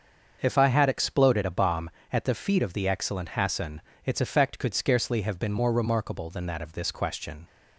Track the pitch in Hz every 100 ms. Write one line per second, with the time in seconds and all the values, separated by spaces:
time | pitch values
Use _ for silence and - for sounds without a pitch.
0 | _ _ _ _ 131 - 135 135 139 -
1 | - - 135 104 92 90 95 82 82 _
2 | _ 120 - 117 - 196 107 92 95 95
3 | - 95 85 - 98 - 80 76 _ _
4 | - - 135 151 139 - 123 - - 123
5 | - 117 98 92 104 107 120 117 110 113
6 | - 98 82 90 90 82 78 87 85 -
7 | 82 - - 76 82 _ _